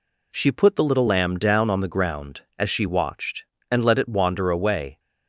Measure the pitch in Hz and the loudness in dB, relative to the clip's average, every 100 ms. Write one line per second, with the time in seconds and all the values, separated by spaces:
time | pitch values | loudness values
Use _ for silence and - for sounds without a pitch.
0 | _ _ _ - 143 - 202 - 156 131 | _ _ _ -2 -2 4 2 4 0 2
1 | 120 95 90 90 104 107 110 98 95 95 | 2 2 0 0 2 4 2 0 -2 -2
2 | 90 73 71 - _ - 104 - 98 90 | -2 -2 -10 -16 _ -14 -8 -4 -2 -2
3 | 76 - - - _ _ _ 120 117 113 | -2 -6 -12 -12 _ _ _ 0 2 2
4 | 120 101 92 90 92 87 104 92 69 - | 0 0 0 0 -2 0 0 -2 -6 -14
5 | _ _ | _ _